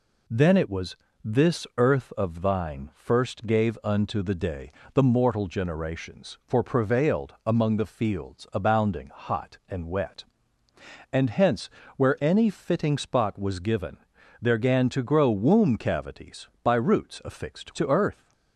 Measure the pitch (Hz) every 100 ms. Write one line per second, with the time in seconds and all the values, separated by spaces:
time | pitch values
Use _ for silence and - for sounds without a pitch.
0 | _ _ _ 117 151 196 135 95 92 -
1 | _ _ 110 113 165 - - - 123 139
2 | - - 95 82 95 95 82 69 71 _
3 | - 120 127 - 110 110 113 110 104 104
4 | 104 107 92 90 90 71 67 - - -
5 | 135 120 123 107 95 101 90 80 80 82
6 | - 62 - - _ 123 110 127 104 120
7 | 151 90 71 - - 113 110 107 104 _
8 | 110 92 65 - - 107 110 110 104 87
9 | 67 - - 98 - - _ 95 82 95
10 | 85 - - _ _ _ _ _ - -
11 | - 131 135 104 190 107 - - - -
12 | 131 - 147 202 226 - - 170 156 143
13 | - 131 104 - 98 92 95 110 82 -
14 | _ _ - _ 117 117 127 127 127 135
15 | 117 151 135 101 120 220 190 107 110 80
16 | 69 - 76 - - _ 120 120 135 185
17 | - - - - 76 - - - 147 151
18 | 208 - _ _ _